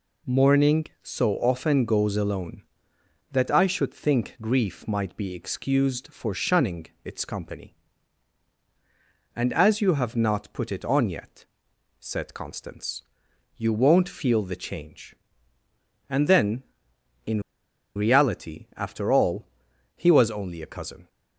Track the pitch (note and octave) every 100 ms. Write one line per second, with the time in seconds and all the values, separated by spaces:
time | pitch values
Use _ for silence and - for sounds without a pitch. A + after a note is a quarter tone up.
0 | _ _ C3+ B2+ C#3 C#3+ D3 D#3 D#3 _
1 | - - A#2 G2+ A#2+ B2+ D#3 C#3+ A2 G#2+
2 | G#2 G#2 G2+ G2 E2+ - _ _ _ _
3 | _ _ _ C3 B2+ D3 F#3 - C3+ -
4 | D3+ C3+ G2+ - A2 C3 G#2 - - G#2
5 | F#2+ - G2 F2+ - - - C3+ C3+ B2+
6 | - - A2+ F#2 - F3+ A2+ E2+ D#2 _
7 | - - - G#2 - D2+ D2+ _ _ _
8 | _ _ _ _ _ _ _ _ _ _
9 | _ _ _ - B2 C3+ G3 G#3 G3 D3
10 | A#2 A2+ A2+ G#2 - - A#2 F#2+ E2+ C#3+
11 | A2 D#2+ - - - _ _ _ _ _
12 | - F2+ D2+ - D2 - - - - -
13 | _ _ _ _ _ _ A2+ A2 C3 F3
14 | F3+ - C3 A2+ F#2 F2+ - F2 D#2 -
15 | - _ _ _ _ _ _ _ _ _
16 | _ C3+ D3 F#3 G#2 A#2+ - _ _ _
17 | _ _ - G#2+ - _ _ _ _ G2+
18 | G#2+ C3 C#3 F2+ - D#2 - - G2+ -
19 | G#2 C3+ G2 F#2 - _ _ _ _ _
20 | F3 D3 A2+ G#2 F#2+ E2+ D#2 - D#2+ -
21 | F2 _ _